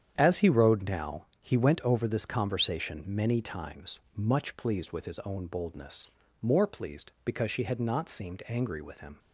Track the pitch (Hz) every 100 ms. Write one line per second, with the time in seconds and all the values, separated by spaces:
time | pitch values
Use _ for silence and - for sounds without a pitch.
0 | _ - 151 175 202 117 113 107 98 90
1 | 76 76 - _ - 123 131 165 123 120
2 | 110 107 - - 101 95 - 80 - 78
3 | 80 101 110 120 113 92 76 - - -
4 | _ - 107 139 - - 120 98 80 82
5 | 87 85 101 98 87 90 85 71 71 -
6 | - _ _ _ 113 156 202 - 87 73
7 | - _ - - 110 - 107 123 117 127
8 | 165 147 92 92 - 120 127 80 73 -
9 | 73 73 _